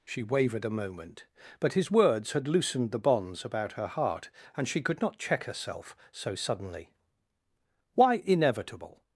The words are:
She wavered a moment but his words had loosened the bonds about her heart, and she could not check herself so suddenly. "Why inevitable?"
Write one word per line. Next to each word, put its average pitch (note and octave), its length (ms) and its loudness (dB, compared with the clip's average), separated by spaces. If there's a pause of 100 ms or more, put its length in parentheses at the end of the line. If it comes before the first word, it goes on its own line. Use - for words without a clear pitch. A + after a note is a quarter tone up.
She - 180 -8
wavered A#2 420 2
a A2+ 40 -2
moment F#2+ 560 -6 (340)
but D3 140 0
his F#3+ 180 0
words D#3 400 4
had C3+ 160 -2
loosened C3+ 440 2
the A#2+ 80 -2
bonds G2 460 0
about G#2+ 280 -4
her G#2+ 140 -6
heart, A2 420 -4 (280)
and C3+ 100 -2
she - 140 -2
could - 200 -4
not A3 160 -2
check - 280 -2
herself - 500 -10 (160)
so - 240 -6
suddenly. F#2 560 -6 (1040)
"Why B3 200 6
inevitable?" B2+ 880 0 (120)